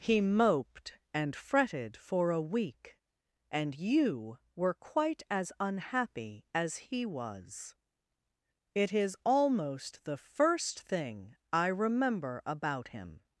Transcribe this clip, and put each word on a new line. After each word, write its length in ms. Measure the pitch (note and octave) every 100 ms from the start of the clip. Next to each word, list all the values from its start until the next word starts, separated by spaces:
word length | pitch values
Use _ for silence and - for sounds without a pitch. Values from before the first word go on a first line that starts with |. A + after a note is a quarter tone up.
He 180 | - A3
moped 760 | G3 G#3 A3+ D3+ - - - - _
and 220 | D3+ D3
fretted 600 | - - C#4 C4 C#3+ A2+
for 360 | - - F#3 F3
a 100 | E3
week, 560 | D#3 A3+ F#3 - - _ _ _ _ _ _
and 260 | D3+ D3+ C#3
you 600 | F#3+ D4 C4+ B2+ A2 A#2 _
were 180 | - F3+
quite 480 | F3 - D#4 D#4 D#4 -
as 240 | G3+ F3+ -
unhappy 840 | G3 G3 - B3+ A#3+ - A2 G#2 _
as 340 | E3 E3+ - -
he 160 | B3
was. 720 | A#3+ C#3+ A#2 G2 F#2 - - _ _ _ _ _ _ _ _ _ _
It 180 | G3+ G3+
is 220 | G#3 G3 F#3+
almost 840 | A3+ C#4 C#4+ A#3+ D3 C#3 - -
the 120 | - C#3+
first 600 | - - D#4 E4+ - -
thing 560 | - F3+ C3+ G#2+ G2 - _
I 140 | E3 F3+
remember 760 | F#3+ A3 A#3+ C4 G#3+ C#3 B2 -
about 400 | D3+ D#3 C3+ A#2
him. 340 | - F2+ D#2 _ _